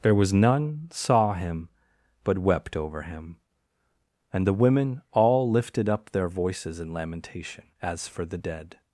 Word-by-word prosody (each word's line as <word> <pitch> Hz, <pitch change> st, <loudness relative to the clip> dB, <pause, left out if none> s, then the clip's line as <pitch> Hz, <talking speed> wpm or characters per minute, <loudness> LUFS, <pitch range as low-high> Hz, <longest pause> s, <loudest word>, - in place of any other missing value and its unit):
There 110 Hz, -1 st, +5 dB
was 100 Hz, -1 st, +3 dB
none 145 Hz, +9 st, +3 dB
saw 115 Hz, -9 st, +3 dB
him 85 Hz, -2 st, -7 dB, 0.5 s
but 95 Hz, +4 st, 0 dB
wept 90 Hz, -5 st, 0 dB
over 75 Hz, -1 st, -6 dB
him 80 Hz, +1 st, -13 dB, 1.0 s
and 95 Hz, +1 st, 0 dB
the 100 Hz, +1 st, +2 dB
women 130 Hz, +2 st, +3 dB
all 120 Hz, +2 st, +5 dB
lifted 115 Hz, -2 st, 0 dB
up 105 Hz, +1 st, -2 dB
their 95 Hz, -2 st, -1 dB
voices 90 Hz, -2 st, -5 dB
in 80 Hz, -1 st, -9 dB
lamentation 80 Hz, 0 st, -10 dB, 0.2 s
as -, -, -5 dB
for 85 Hz, -, -8 dB
the 90 Hz, +2 st, -8 dB
dead. 80 Hz, -2 st, -10 dB
95 Hz, 155 wpm, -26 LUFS, 85-115 Hz, 1.0 s, There